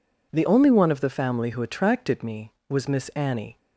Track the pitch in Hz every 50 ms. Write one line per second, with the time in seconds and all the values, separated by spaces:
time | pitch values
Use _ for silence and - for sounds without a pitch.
0 | _ _ _ _ _ _ - 156 160 - 208 254 285 294 247 214 180 160 147 131
1 | - 135 - - 135 127 123 117 117 120 117 123 117 113 - - 190 202 247 247
2 | _ - 123 - - 113 110 107 110 110 _ _ _ _ 139 139 123 - 139 131
3 | - - _ 147 143 135 127 113 104 113 - _ _ _ _